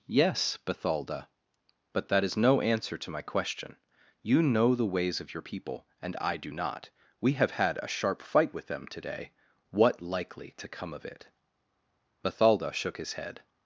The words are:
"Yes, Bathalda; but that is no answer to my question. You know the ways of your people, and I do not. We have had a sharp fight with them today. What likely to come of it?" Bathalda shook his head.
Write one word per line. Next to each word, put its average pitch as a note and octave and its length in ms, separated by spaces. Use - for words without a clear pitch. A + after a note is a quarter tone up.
"Yes, C#3 580
Bathalda; D#2 600
but - 160
that G2 140
is F#2 120
no B2 260
answer A2 360
to - 140
my D2+ 100
question. - 560
You B2+ 200
know B2 340
the A#2+ 100
ways F2+ 360
of D#2+ 120
your D#2+ 100
people, - 460
and F2+ 200
I E2+ 160
do D2+ 160
not. D#2+ 400
We C3 120
have C3+ 180
had F2 320
a - 40
sharp - 360
fight D3+ 300
with D#2 140
them C#2 200
today. - 440
What A2 300
likely F2 560
to - 120
come E2+ 240
of - 120
it?" - 220
Bathalda G2 500
shook - 240
his E2 160
head. - 280